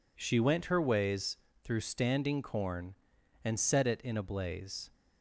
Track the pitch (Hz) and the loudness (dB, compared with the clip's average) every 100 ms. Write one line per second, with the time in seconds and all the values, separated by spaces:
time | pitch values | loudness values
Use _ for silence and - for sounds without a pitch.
0 | _ - - 120 120 170 - 180 143 107 | _ -10 2 4 4 2 2 2 4 4
1 | 101 98 - - _ _ - 113 - - | 4 0 -4 -8 _ _ -4 -4 -2 -2
2 | 123 135 143 143 - 107 95 87 90 - | 0 2 0 -2 -2 -2 -2 -4 -8 -14
3 | _ _ _ _ 113 110 - 143 127 110 | _ _ _ _ -2 0 2 2 2 0
4 | 127 110 98 98 90 85 95 - - _ | -4 -4 -2 -2 -2 -4 -8 -12 -14 _
5 | _ _ | _ _